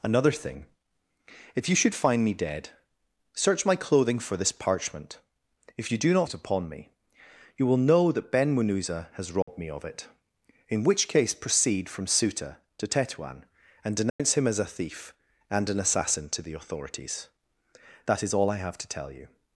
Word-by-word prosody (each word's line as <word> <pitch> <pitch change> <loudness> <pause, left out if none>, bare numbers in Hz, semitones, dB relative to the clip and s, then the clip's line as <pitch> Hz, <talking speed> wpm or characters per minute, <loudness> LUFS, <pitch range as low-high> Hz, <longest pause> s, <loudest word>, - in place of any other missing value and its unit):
Another 125 +7 +4
thing: 150 +1 -9 0.9
if - - -2
you 185 - +4
should 225 +4 +5
find 120 -2 +2
me 110 -2 +2
dead, 75 -4 -6 0.6
search 195 0 +2
my 190 - +6
clothing 130 -8 +3
for 115 - -5
this - - +2
parchment; 80 -5 -4 0.6
if 115 +2 -6
you 115 - +1
do 165 +9 +3
not 185 -2 +3
it - - -6
upon 95 -4 -4
me, 75 - -15 0.7
you 130 - +2
will 130 0 +4
know 170 +2 +6
that - - -5
Ben 135 +2 +3
Munuza 95 -7 -1
has 90 -3 -9
robbed 90 -1 -3
me 80 -2 -8
of 70 - -10
it; - - -11 0.6
in 110 -1 -2
which 200 0 +4
case - - +3
proceed 95 -2 +2
from 95 -1 -8
Ceuta - - +1 0.2
to - - -5
Tetuan 65 -1 -3 0.4
and 105 -1 -3
denounce 130 +6 +2
him 145 -5 +2
as 110 -2 +1
a 105 - 0
thief - - -9 0.3
and 100 0 -1
an 100 - -1
assassin 90 -5 +2
to 85 - -2
the 80 -2 -12
authorities. 80 - -8 0.8
That - - +1
is 105 - -2
all 100 0 +3
I 105 - -2
have 90 -2 -8
to - - -7
tell 70 0 -8
you. 65 - -18
105 Hz, 185 wpm, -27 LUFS, 90-135 Hz, 0.9 s, my